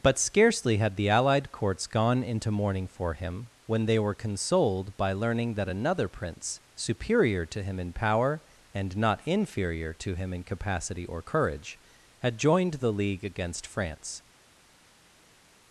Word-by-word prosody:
But 135 -1 +6
scarcely 210 - +5
had 105 -2 +1
the 105 0 +1
allied 140 +5 +5
Courts 95 -5 -2
gone 120 +3 +2
into 115 -3 -3
mourning 100 -3 -1
for 85 -3 -4
him 90 +9 -8 0.2
when 110 0 +1
they 110 0 +4
were 105 -1 0
consoled 105 - 0
by 95 -2 +1
learning 115 +3 0
that 100 -3 -2
another 95 +2 0
prince, - - -7 0.2
superior 115 - +2
to 105 +6 -7
him 95 -1 -6
in 90 -1 -7
power, 115 - +2 0.3
and 95 -1 -5
not 110 -2 +2
inferior 90 - -1
to 95 +3 -6
him 95 +1 -6
in 90 0 -7
capacity 90 -1 -5
or 85 -1 -8
courage, - - -2 0.4
had 120 -3 -1
joined 175 +5 +4
the 120 -6 0
league 100 -2 -2
against 90 -3 -6
France. - - -6
105 Hz, 155 wpm, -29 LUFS, 95-120 Hz, 0.4 s, But